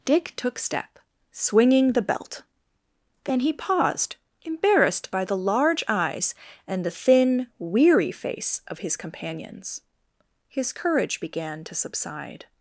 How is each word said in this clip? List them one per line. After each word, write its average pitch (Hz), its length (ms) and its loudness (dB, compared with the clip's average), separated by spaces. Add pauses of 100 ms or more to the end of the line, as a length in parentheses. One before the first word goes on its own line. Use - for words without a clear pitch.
Dick 330 300 2
took - 240 -4
step, - 400 -6 (320)
swinging 254 600 4
the 240 80 2
belt. - 420 -6 (800)
Then 262 160 0
he 302 120 0
paused, - 640 -2 (280)
embarrassed 320 680 2
by 190 140 -2
the 196 120 -2
large 247 500 0
eyes - 460 -2 (340)
and 185 180 -4
the 175 60 -2
thin, 254 560 4 (100)
weary 208 540 4
face - 560 -8
of - 120 -10
his - 160 -4
companions. - 880 -12 (680)
His - 260 -6
courage - 480 -2
began 160 440 -8
to - 100 -14
subside. - 720 -8 (140)